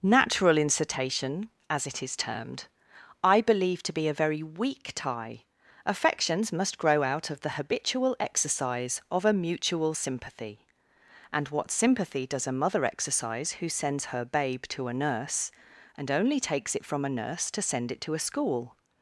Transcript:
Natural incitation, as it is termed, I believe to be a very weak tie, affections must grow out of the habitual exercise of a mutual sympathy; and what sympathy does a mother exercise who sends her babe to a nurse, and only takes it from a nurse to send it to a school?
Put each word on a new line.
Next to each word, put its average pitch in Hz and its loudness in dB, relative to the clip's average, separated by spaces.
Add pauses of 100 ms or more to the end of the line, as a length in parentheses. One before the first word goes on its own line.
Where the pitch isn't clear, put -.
Natural 190 6
incitation, 147 0 (180)
as 147 -2
it - -8
is - -6
termed, 117 -6 (580)
I 190 8
believe 190 2
to 165 -4
be 156 0
a 151 0
very 156 2
weak 170 -6
tie, 117 -6 (400)
affections 202 0
must 185 -2
grow 151 6
out 139 -2
of 147 -8
the 147 -2
habitual 254 -2
exercise 123 -2
of 180 0
a 214 8
mutual 170 0
sympathy; 120 -8 (680)
and 147 -2
what 147 -2
sympathy 202 2
does 135 -2
a 131 -2
mother 147 2
exercise 127 -4
who 170 -4
sends 143 -2
her 120 -2
babe 131 -2
to 131 -4
a 120 -4
nurse, 135 -2 (460)
and 139 -4
only 247 2
takes - -4
it - -4
from 143 -2
a 139 -2
nurse 123 -4
to - -4
send 120 -2
it - -8
to 156 -4
a 160 -4
school? 131 -2 (260)